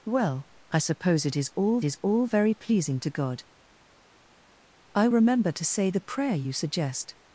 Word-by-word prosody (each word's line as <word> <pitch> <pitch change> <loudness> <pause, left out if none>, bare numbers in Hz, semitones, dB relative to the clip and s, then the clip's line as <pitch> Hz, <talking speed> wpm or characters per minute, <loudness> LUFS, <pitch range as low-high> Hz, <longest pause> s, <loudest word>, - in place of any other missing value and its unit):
Well, 205 - -1 0.2
I 160 - +3
suppose 160 0 +1
it 145 - -2
is 140 -1 -1
all 215 +5 +2
is 145 +1 -2
all 220 +5 +2
very 215 -2 +2
pleasing 160 - -1
to 155 - -4
God. 135 -4 -5 1.5
I 205 +3 +4
remember 235 -3 +4
to 165 - -7
say 190 +4 +2
the 195 +1 -1
prayer 270 +3 -3
you 135 -2 -4
suggest. 145 -2 -3
175 Hz, 165 wpm, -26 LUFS, 145-220 Hz, 1.5 s, I